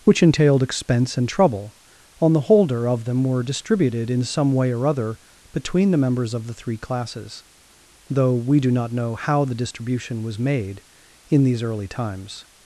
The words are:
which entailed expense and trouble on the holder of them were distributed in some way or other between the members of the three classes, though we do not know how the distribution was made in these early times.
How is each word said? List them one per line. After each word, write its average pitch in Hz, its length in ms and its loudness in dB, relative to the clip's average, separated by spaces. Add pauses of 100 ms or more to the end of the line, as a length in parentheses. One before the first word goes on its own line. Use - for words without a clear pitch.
which - 200 6
entailed 143 400 6
expense 127 540 -2
and 123 100 0
trouble 110 480 0 (460)
on 160 120 4
the 156 80 4
holder 131 460 2
of 120 180 -2
them 127 180 0
were 131 200 0
distributed 127 640 -2
in 123 140 0
some 139 280 0
way 131 200 0
or 120 140 -4
other 120 320 -2 (340)
between 185 400 0
the 175 60 2
members 123 360 0
of 113 140 -8
the 117 60 -10
three 113 240 -8
classes, 117 680 -10 (680)
though 131 240 2
we 123 260 2
do 131 120 2
not 120 200 0
know 117 240 -4
how 147 280 -2
the 127 120 -4
distribution 117 680 -6
was 113 140 -8
made 113 440 -4 (480)
in 143 140 4
these 123 200 0
early 110 240 -6
times. 98 580 -10 (200)